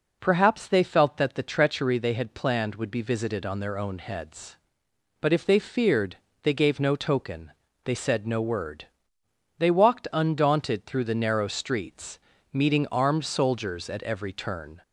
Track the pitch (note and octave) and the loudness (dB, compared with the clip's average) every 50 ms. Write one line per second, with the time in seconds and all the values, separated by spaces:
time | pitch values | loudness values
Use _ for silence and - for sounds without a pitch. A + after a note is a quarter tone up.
0 | _ _ _ _ - F#3+ F3+ E3+ G3 G#3+ A3+ - - - G3 F#3 F3+ - - E3+ | _ _ _ _ 0 0 2 4 4 4 2 0 -4 2 2 2 2 4 4 4
1 | D3 C#3 _ - D3 C3 _ - E3+ - - - D3+ D3+ - - C#3+ B2+ B2+ A#2+ | 4 4 _ 0 -2 0 _ -6 -8 -4 2 2 2 2 2 0 0 0 0 2
2 | A2+ A#2+ A#2 A2+ B2 A2 _ - - C#3 A#2+ A#2 A2 G#2+ G2 G2+ A2+ G2+ G2 A#2+ | 0 0 0 -2 -4 -6 _ -4 -2 0 0 0 -2 -2 -4 -6 -8 -4 -4 -6
3 | A2 A#2 B2 G#2+ A#2 A2 G#2+ G2 F2+ G2 G2 G2+ G2 G2+ G2+ G2 G#2 G2+ F#2+ F2+ | -2 -2 -2 -2 -2 -2 -4 -4 -4 -4 -4 -4 -4 -4 -4 -4 -4 -4 -6 -8
4 | - - G2 F2 D#2 D#2 - - - - - _ _ _ _ _ _ _ _ _ | -8 -8 -8 -8 -8 -10 -14 -18 -18 -18 -20 _ _ _ _ _ _ _ _ _
5 | _ _ _ _ - D3+ E3 E3 - - G3 G#3 - - - B3 A#3+ G#3 D3 A2 | _ _ _ _ 0 2 2 2 4 4 2 2 2 0 -2 2 2 4 4 2
6 | G2+ F#2 - _ _ _ _ _ _ D#3 C#3+ C3 D3+ C#3+ C#3 - C#3 C#3 C#3+ - | 0 -2 -6 _ _ _ _ _ _ -2 2 4 2 2 2 2 0 0 0 -2
7 | - - D3 B2+ _ - F2 D#2+ E2 D#2 - _ _ _ _ _ _ - B2 - | 0 0 0 0 _ -6 -12 -12 -14 -18 -20 _ _ _ _ _ _ -4 -4 -2
8 | - - B2 G#2+ G#2 A2+ A2+ A2+ A2+ A2+ A#2 G#2 E2+ D2+ D2+ D2+ - _ _ _ | 0 0 -2 0 0 -2 -2 -2 -2 -2 -2 -4 -4 -8 -10 -14 -20 _ _ _
9 | _ _ _ _ _ _ _ _ _ _ _ _ E3 F3 F3 F3+ G3+ A#3 A#3+ - | _ _ _ _ _ _ _ _ _ _ _ _ 0 2 4 6 6 4 4 2
10 | - - - D#3 D#3+ D#3+ D#3+ C#3+ D3+ C#3+ D3 D3+ - - A#2 G2 _ - - C3 | -8 -4 -2 0 0 0 2 2 4 4 4 2 0 -2 -4 -4 _ -4 -2 -2
11 | B2 A2 A2 A2+ A#2 A2 A2 G#2+ G#2 G2+ - - - - C3 A2 - - _ - | 0 0 0 0 0 0 0 0 0 -2 -4 -8 -4 -2 -4 -4 -4 -6 _ -16
12 | - - - _ _ _ _ _ _ _ - C#3 C#3 D3 D3 D3 C#3+ - - B2 | -16 -16 -16 _ _ _ _ _ _ _ -2 0 2 2 2 2 0 0 0 0
13 | C3 C#3 D3+ D#3+ C#3 - - - C#3 C3 B2+ A2+ A2 G2 F2+ E2+ - - F#2 G2+ | 2 2 2 0 -2 -4 0 0 2 2 0 -2 -4 -6 -6 -6 -8 -8 -8 -8
14 | - G#2 A2+ F#2+ G#2 G2 F#2 - - A2+ F#2+ E2+ D2+ D2 D#2+ E2+ _ _ | -6 -6 -6 -6 -6 -8 -8 -8 -8 -6 -6 -8 -10 -14 -16 -20 _ _